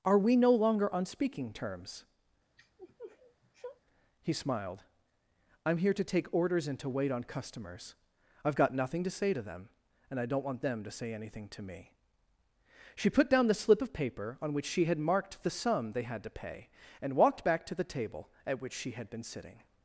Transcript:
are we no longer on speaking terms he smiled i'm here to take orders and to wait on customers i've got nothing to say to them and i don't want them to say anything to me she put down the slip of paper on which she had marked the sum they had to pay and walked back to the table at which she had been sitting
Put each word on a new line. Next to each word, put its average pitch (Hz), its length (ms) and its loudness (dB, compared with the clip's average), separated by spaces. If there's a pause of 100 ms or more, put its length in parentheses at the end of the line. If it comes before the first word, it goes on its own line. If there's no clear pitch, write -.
are 202 160 6
we 226 160 6
no 247 160 8
longer 214 420 4
on 185 120 0
speaking 151 480 -4
terms 95 520 -8 (2250)
he 160 120 -4
smiled 101 520 -6 (800)
i'm 165 140 2
here 196 140 2
to 196 120 -2
take - 280 -2
orders 175 360 2
and 131 100 -4
to 139 100 -6
wait 135 220 0
on 123 140 -2
customers - 720 -12 (480)
i've 147 100 2
got 135 200 4
nothing 131 300 -2
to 190 60 -2
say 196 220 -2
to 139 80 -2
them 95 300 -12 (400)
and 131 100 -4
i 120 60 -2
don't 127 180 -2
want 131 160 -6
them 120 220 -4
to 104 80 -10
say 117 240 -8
anything 107 340 -10
to - 140 -14
me 90 320 -14 (1000)
she - 140 2
put 285 220 4
down 254 160 6
the 214 80 4
slip - 260 6
of 175 100 -4
paper 120 520 -4
on 151 100 -4
which 147 140 -2
she 175 180 2
had 160 140 0
marked 175 440 -2
the 180 60 0
sum 147 440 -2
they 120 100 -2
had 113 220 -8
to 110 60 -8
pay - 380 -12 (320)
and 135 160 -4
walked 254 260 6
back 165 240 0
to 180 80 -6
the 175 100 -2
table 98 440 -8 (160)
at 131 160 -4
which 127 120 -8
she - 180 -8
had 110 180 -10
been 117 140 -10
sitting 95 400 -14 (220)